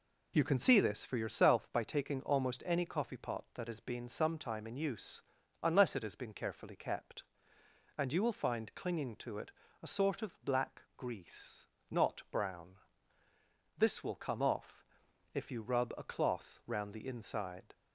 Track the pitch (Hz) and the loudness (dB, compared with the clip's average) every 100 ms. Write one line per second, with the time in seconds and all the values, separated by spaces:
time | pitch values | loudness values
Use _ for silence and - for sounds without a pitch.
0 | _ _ _ 151 131 131 - 240 117 107 | _ _ _ 2 2 2 6 6 6 0
1 | - 120 110 - 170 120 - 123 110 147 | -2 -2 0 6 6 6 2 -2 0 -2
2 | - 135 - 143 131 123 - 175 170 160 | 0 -4 2 2 2 -2 -2 0 0 -2
3 | 127 127 - 101 _ - 117 104 - 120 | -4 -6 -4 -6 _ -8 -6 -6 -6 -6
4 | 120 - 160 160 131 110 107 127 156 110 | -4 0 0 0 -4 -4 -6 -4 -4 -4
5 | - - _ _ _ _ 165 175 196 - | -6 -8 _ _ _ _ 2 6 6 4
6 | 110 - 113 - 107 - 104 101 - 107 | -4 -6 -10 -4 -6 -4 -14 -10 -4 -4
7 | _ - - _ _ _ _ _ _ - | _ -16 -16 _ _ _ _ _ _ -4
8 | 135 156 233 - 135 117 110 - 180 175 | -2 0 0 0 0 0 -4 -6 -2 -2
9 | 131 110 123 104 - _ - _ 151 - | -2 -6 -6 -6 -6 _ -20 _ -6 2
10 | 196 185 202 - 127 131 135 - - - | 2 2 -8 -6 0 0 0 -8 -20 -8
11 | 123 110 85 - - - - _ _ 170 | -6 -6 -8 -12 -12 -14 -18 _ _ 2
12 | 151 - - 117 101 87 87 95 _ _ | 2 0 -4 -2 -2 -4 -14 -20 _ _
13 | _ _ _ _ _ _ _ - 220 - | _ _ _ _ _ _ _ 0 0 2
14 | 123 98 - 117 135 107 - - _ _ | -4 -4 -4 0 2 0 -4 -20 _ _
15 | _ _ _ 135 - 120 107 123 120 - | _ _ _ -6 -4 -6 0 0 0 -4
16 | - - 139 90 - - - 110 104 107 | -8 0 2 2 -6 -18 -4 -2 -2 -4
17 | 127 123 - 117 92 90 - - _ | -6 -4 -4 -4 -4 -8 -14 -20 _